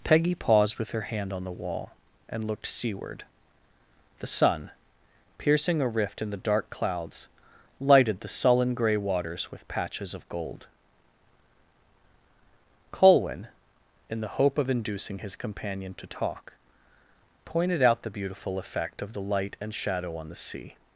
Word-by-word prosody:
Peggy 165 +3 +4
paused 105 -7 +4
with 110 - -4
her 115 - -2
hand 105 -2 -5
on 95 -1 -5
the 95 - -6
wall, 90 - -7 0.3
and 110 -1 -5
looked 110 -1 -4
seaward. 110 -5 -1 1.0
The - - -7
sun, - - +4 0.7
piercing 150 +2 +3
a 130 - +2
rift 110 -4 -2
in 110 - -3
the 100 - -5
dark 105 +2 0
clouds, 85 -2 -4 0.5
lighted 135 -7 +6
the - - -9
sullen 125 0 +4
grey 110 -3 +2
waters 90 -4 -2
with - - -15
patches - - -4
of - - -12
gold. 85 -2 -7 2.2
Colwyn, - - +6 0.6
in 110 0 -4
the 110 - -6
hope 140 +1 +3
of 140 -3 +1
inducing 105 -5 -2
his 100 -1 -2
companion 95 -2 -7
to - - -11
talk, - - -6 0.9
pointed 170 -1 0
out 120 -2 +5
the 110 - -6
beautiful 95 -1 -6
effect 95 - -6
of 100 +2 -7
the 100 - -6
light 100 0 -2
and 105 0 -6
shadow 90 -4 -2
on 80 -1 -9
the 85 - -12
sea. - - +1
105 Hz, 150 wpm, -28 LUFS, 95-125 Hz, 2.2 s, lighted